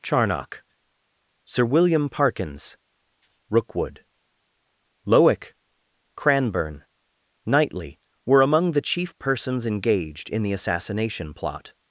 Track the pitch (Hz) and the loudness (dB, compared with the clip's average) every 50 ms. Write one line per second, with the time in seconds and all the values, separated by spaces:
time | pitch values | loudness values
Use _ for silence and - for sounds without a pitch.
0 | - - 151 131 117 104 90 71 - _ - - _ _ _ _ _ _ _ _ | -4 0 2 2 2 2 0 -4 -4 _ -18 -20 _ _ _ _ _ _ _ _
1 | _ _ _ _ _ _ _ _ _ - - 127 123 117 131 165 180 180 165 151 | _ _ _ _ _ _ _ _ _ -4 0 0 0 2 4 4 4 4 2 2
2 | 143 139 - - 143 127 - - 95 78 71 71 - - - _ _ _ _ _ | 0 -2 -2 0 0 0 0 -2 -6 -6 -6 -6 -6 -8 -8 _ _ _ _ _
3 | _ _ _ _ _ _ _ _ _ _ 107 117 - - - 90 80 73 71 - | _ _ _ _ _ _ _ _ _ _ 0 0 0 0 -4 -4 -4 -4 -6 -18
4 | _ _ _ _ _ _ _ _ _ _ _ _ _ _ _ _ _ _ _ _ | _ _ _ _ _ _ _ _ _ _ _ _ _ _ _ _ _ _ _ _
5 | _ 98 110 135 170 160 107 - - - _ _ _ _ _ _ _ _ _ _ | _ 4 4 6 6 6 4 2 -6 -20 _ _ _ _ _ _ _ _ _ _
6 | _ _ _ - - 147 139 139 135 117 92 90 80 78 73 73 _ _ _ _ | _ _ _ 0 2 2 2 2 0 0 0 -2 -2 -2 -6 -12 _ _ _ _
7 | _ _ _ _ _ _ _ _ _ 113 127 151 156 - - 90 82 71 69 _ | _ _ _ _ _ _ _ _ _ 0 2 2 2 0 -4 -10 -10 -10 -14 _
8 | _ _ _ _ _ 123 135 135 135 139 151 160 180 175 151 147 - - - - | _ _ _ _ _ 4 6 6 6 6 4 2 2 2 0 0 -2 -2 -4 -4
9 | - 90 - _ - 135 135 - - 131 127 127 113 117 104 101 95 117 107 95 | -6 -8 -10 _ -4 -4 -4 -2 -4 -4 -4 -4 -2 -2 -4 0 2 2 2 2
10 | 82 78 76 - - - - 110 107 101 101 95 - 107 90 85 - - 101 107 | 0 -6 -10 -14 -10 -6 -4 -4 -2 -2 -4 -4 -2 -2 -2 -2 -2 -4 -2 -4
11 | 113 113 - - 87 76 76 - - 76 73 73 _ - _ _ _ _ | -4 -4 -4 -8 -8 -10 -8 -8 -8 -8 -8 -8 _ -18 _ _ _ _